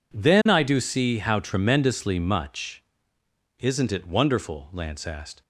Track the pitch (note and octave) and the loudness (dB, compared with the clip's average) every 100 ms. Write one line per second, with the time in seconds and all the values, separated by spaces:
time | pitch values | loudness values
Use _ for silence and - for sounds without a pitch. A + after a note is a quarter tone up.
0 | _ A2 A#2 G3 A3 F3 C3+ C#3 - C3 | _ 0 4 6 6 4 2 0 0 -2
1 | B2 A2+ A2 G#2+ - F#2+ G2+ C#3+ C3+ A2 | 0 -2 0 0 0 0 2 4 2 0
2 | G2+ F2+ F2 G2 C#2+ - - - _ _ | -2 -2 0 -2 -4 -10 -12 -14 _ _
3 | _ _ _ _ _ _ B2+ C3+ B2 F#2+ | _ _ _ _ _ _ -2 0 -2 -2
4 | E2+ F#2 D3 A#2+ - D2+ C#2+ F2+ D#2+ D#2 | -2 0 2 0 -2 -12 -10 -8 -8 -8
5 | - D2+ D#2 - | -10 -10 -14 -18